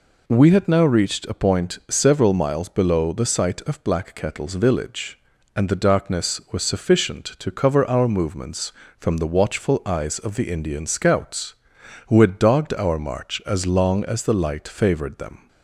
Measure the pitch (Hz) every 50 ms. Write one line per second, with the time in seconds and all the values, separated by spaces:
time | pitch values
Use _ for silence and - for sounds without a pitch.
0 | _ _ _ _ _ _ 117 113 139 165 185 202 - - 160 165 170 147 123 110
1 | 101 92 - - - - 107 _ - 98 95 90 87 87 - - _ - - -
2 | - 135 147 143 120 101 95 92 78 73 76 80 90 - _ - 95 87 82 82
3 | 80 82 85 101 120 - - - 95 87 90 - - - 147 - _ 110 90 82
4 | - - - - - 78 - - 73 92 98 90 107 127 120 65 50 101 - -
5 | - - - _ _ _ _ _ _ _ _ 104 101 92 101 92 104 98 98 95
6 | - - 95 85 80 - - - _ _ - 92 - - - - - - 180 175
7 | - - 80 76 - - - _ - 95 - - - 135 139 143 135 - 127 123
8 | 123 120 107 95 82 76 - 69 64 62 80 - - - _ - - - _ _
9 | - 90 85 80 82 80 82 92 101 104 - - - - 139 - - 104 90 80
10 | 76 76 - - - 107 101 120 107 - 87 82 76 78 73 73 80 - - -
11 | - 170 156 80 - _ - - - - _ _ _ _ _ _ - - - -
12 | - - 110 110 113 95 92 - 110 107 123 151 151 - - - 101 87 80 78
13 | 76 71 60 - - - - - - - 107 92 92 92 90 92 92 92 95 101
14 | - - 113 117 - - 113 95 85 76 73 76 _ - - - 117 101 85 76
15 | 73 67 - - - - - - _ _ _ _